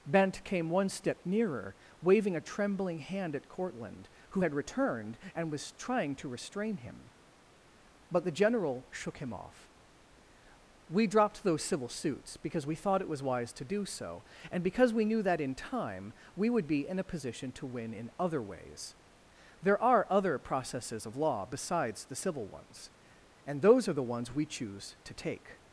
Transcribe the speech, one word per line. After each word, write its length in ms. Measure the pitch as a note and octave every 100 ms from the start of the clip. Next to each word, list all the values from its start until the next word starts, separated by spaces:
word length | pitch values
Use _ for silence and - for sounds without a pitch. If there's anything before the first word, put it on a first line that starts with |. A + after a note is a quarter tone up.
Bent 380 | C#3+ F#3+ F#3+ -
came 260 | - F#3 E3
one 200 | F3+ G3
step 320 | - E3+ B2+
nearer, 500 | F3 G#3 A3+ B2 F#2+ - - -
waving 340 | E3 G#3 G3+
a 60 | E3
trembling 580 | - - G3+ G3 F#3+ E3
hand 360 | C3 G3 F3
at 140 | C#3 -
Cortland, 600 | - F#3 B2 G#2+ F#2 F#2+ - -
who 100 | G3
had 140 | E3+
returned 680 | C#3+ - - C4+ A#2+ G#2+ A#2 F#3+
and 160 | D#3+ E3
was 220 | C#3+ -
trying 420 | - - B3+ D3+ C3+
to 120 | D3+
restrain 480 | B2 - G3+ G#3+ F#3
him. 340 | A#2 - - - - - - - - - - - -
But 140 | F3
the 80 | E3+
General 560 | C#3+ G#3 A#3+ D#3+ B2 -
shook 260 | - F3+ -
him 160 | C3+
off. 400 | G#2 - - - - - - - - - - - - - - -
"We 180 | E3+
dropped 380 | A3+ G#3+ G#3 -
those 180 | G3 D#3
civil 280 | - E3 B2
suits 480 | - D3+ A#2+ - -
because 280 | D#3 E3+
we 120 | C#3 D#3
thought 240 | G3+ F#3+
it 80 | F3
was 120 | D3
wise 300 | C3+ B2 A#2+
to 120 | -
do 200 | C3 G#3
so, 380 | G3 - F#2+ E2+ - - -
and 140 | F3+
because 300 | F3 A#3+ B3+
we 120 | A3+
knew 160 | G#3+ A3+
that 200 | F#3+ E3+
in 120 | C3+
time 600 | C3 - B3+ C#3 F#2+ G2+ - -
we 160 | - A3
would 160 | A#3+
be 220 | D3 D3 C#3+
in 100 | F#3
a 120 | F#3
position 420 | F3 C3 - C3
to 120 | -
win 280 | C#3 B2 A2+
in 160 | G#2+ A#2 -
other 240 | F3+ D#3
ways. 540 | G2+ E2 D#2+ D2 - - - - - - - -
There 200 | F#3 G3+
are 240 | A#3 A#3 -
other 300 | G3 F#3+ B2+
processes 680 | - C#3 A#2+ B2+ - A2+
of 120 | A2+ B2
law 280 | D#3 A2+
besides 600 | F#2+ C#3 - F3 B2+ G#2
the 100 | -
civil 320 | C3 G3 D3 G2
ones, 420 | D2+ - - - - - - - -
and 160 | - C#3+
those 280 | F#3+ B3+ G3+
are 40 |
the 80 | D3
ones 320 | A#2+ A#2+ A#2+
we 120 | D3
choose 500 | D3+ - A2+ G2 - -
to 100 | -
take. 460 | - E3 A#2 - - -